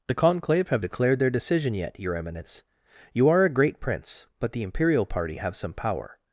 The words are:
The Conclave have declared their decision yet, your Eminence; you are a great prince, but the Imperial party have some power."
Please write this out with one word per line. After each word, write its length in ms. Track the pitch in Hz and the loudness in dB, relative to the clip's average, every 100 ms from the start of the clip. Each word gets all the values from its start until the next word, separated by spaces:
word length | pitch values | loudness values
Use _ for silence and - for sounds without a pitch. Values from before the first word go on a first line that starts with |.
| - | -4
The 80 | |
Conclave 540 | 123 165 175 - 165 185 | 2 2 2 0 0 2
have 140 | 123 | -2
declared 380 | 95 - 127 131 | -2 0 2 4
their 120 | 131 | 2
decision 440 | 123 - 170 139 | 0 0 0 0
yet, 240 | 101 87 - | -2 -6 -6
your 160 | 92 | -4
Eminence; 480 | 85 82 82 - - _ _ _ - - | -4 -6 -10 -12 -20 _ _ _ -20 -6
you 160 | 117 139 | 2 4
are 160 | 175 | 6
a 40 | 190 | 4
great 320 | 127 135 - | 4 2 2
prince, 460 | - 95 - - - _ | -6 -6 -6 -16 -18 _
but 140 | 120 | -6
the 100 | 120 | -4
Imperial 440 | 95 - 165 147 98 | -6 0 2 2 0
party 300 | 90 82 80 | -2 -4 -4
have 200 | 95 - | -6 -6
some 160 | 85 | -8
power." 460 | - 113 85 52 - _ | -6 -4 -4 -8 -16 _